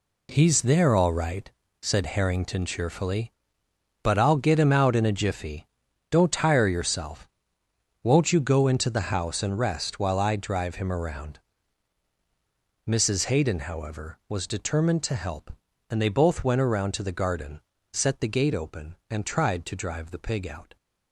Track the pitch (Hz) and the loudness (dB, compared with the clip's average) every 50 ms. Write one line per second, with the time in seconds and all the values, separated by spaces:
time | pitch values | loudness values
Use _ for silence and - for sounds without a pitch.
0 | _ _ _ _ _ - - 139 156 175 143 - - 117 139 175 180 143 113 95 | _ _ _ _ _ -4 2 4 4 4 4 2 2 2 4 4 4 4 6 4
1 | 90 87 85 82 82 85 90 98 - - _ _ _ _ _ _ - - - 101 | 4 4 2 0 -2 -4 -6 -8 -10 -14 _ _ _ _ _ _ -4 0 0 0
2 | 87 - - 101 98 92 90 92 90 - - 95 90 - - - 87 82 - - | 0 0 -2 0 0 0 0 -2 -2 -2 -4 -4 -4 -4 -4 -6 -6 -6 -6 -6
3 | 98 92 95 107 113 - _ _ _ _ _ _ _ _ _ _ _ _ _ _ | -6 -4 -4 -4 -6 -8 _ _ _ _ _ _ _ _ _ _ _ _ _ _
4 | _ 110 104 101 113 143 160 143 - 151 156 156 156 143 139 139 139 127 117 117 | _ 2 4 4 4 4 4 4 4 4 4 6 6 6 6 6 4 4 4 4
5 | 110 110 104 98 104 98 - - - 80 76 82 - _ _ _ _ _ _ _ | 2 2 2 2 0 0 0 -2 -8 -10 -10 -10 -14 _ _ _ _ _ _ _
6 | _ _ - 165 180 170 - - - 160 151 131 110 98 87 87 85 - - 92 | _ _ 4 4 4 4 2 2 2 4 4 4 4 4 2 0 -2 -2 -4 -4
7 | 80 73 76 - - _ _ _ _ _ _ _ _ _ _ _ _ _ _ _ | -6 -10 -12 -16 -18 _ _ _ _ _ _ _ _ _ _ _ _ _ _ _
8 | - 113 131 170 160 - 180 165 127 - 135 135 135 135 131 127 - 127 110 113 | 2 4 4 4 4 4 0 0 2 4 2 4 4 2 2 0 0 -2 -2 -2
9 | 87 - 107 92 85 85 82 - - 98 98 101 123 107 87 80 - - - - | -2 -2 -2 -2 -2 -4 -4 -4 -2 -2 -2 0 -2 -2 -2 -4 -8 -10 -6 -4
10 | 101 95 95 95 101 104 110 104 - - 98 90 90 90 85 - 98 92 90 85 | -2 0 0 0 0 0 -2 -2 -4 -4 -4 -2 -2 -4 -4 -4 -4 -4 -2 -4
11 | 82 82 78 71 73 76 73 - _ _ _ _ _ _ _ _ _ _ _ _ | -4 -6 -8 -10 -12 -12 -14 -18 _ _ _ _ _ _ _ _ _ _ _ _
12 | _ _ _ _ _ _ _ _ _ _ _ _ _ _ _ _ _ 107 110 113 | _ _ _ _ _ _ _ _ _ _ _ _ _ _ _ _ _ -2 0 0
13 | - - 101 92 - - 123 143 151 127 98 82 76 90 82 80 78 76 76 76 | 2 0 0 -2 -2 0 2 2 2 2 0 -2 -4 -8 -8 -8 -10 -10 -10 -10
14 | 78 80 - _ _ _ 107 98 92 - 110 101 _ - - 151 160 170 165 160 | -12 -12 -14 _ _ _ -6 -6 -4 -6 -8 -8 _ -2 0 0 2 2 0 0
15 | - - 135 104 82 90 78 73 _ - - _ _ _ _ _ _ _ 113 110 | -2 -4 -6 -4 -4 -6 -8 -8 _ -16 -20 _ _ _ _ _ _ _ -2 0
16 | 110 110 98 135 151 175 165 - - 131 123 127 135 127 110 101 98 98 95 - | 0 2 2 4 2 2 2 0 -2 0 0 0 0 0 0 0 -2 -4 -4 -4
17 | 101 95 87 - 98 92 90 85 73 73 76 - _ _ _ _ _ _ - - | -6 -6 -4 -2 -2 -2 -2 -4 -6 -12 -14 -16 _ _ _ _ _ _ -6 -2
18 | - 135 131 _ - 113 107 127 135 151 120 85 80 76 - 82 78 78 85 _ | -2 -2 0 _ -4 -2 0 0 0 0 0 -2 -6 -8 -10 -14 -12 -14 -16 _
19 | _ _ 110 104 98 - - - 160 120 92 90 87 - 104 90 - 87 82 82 | _ _ -6 -4 -4 -2 -2 0 0 0 -2 -2 -6 -8 -8 -6 -6 -6 -6 -8
20 | 82 82 90 - - - 113 104 90 - - 80 - _ - _ _ _ _ _ | -10 -10 -12 -8 -6 -4 -4 -4 -4 -8 -12 -14 -18 _ -20 _ _ _ _ _
21 | _ _ | _ _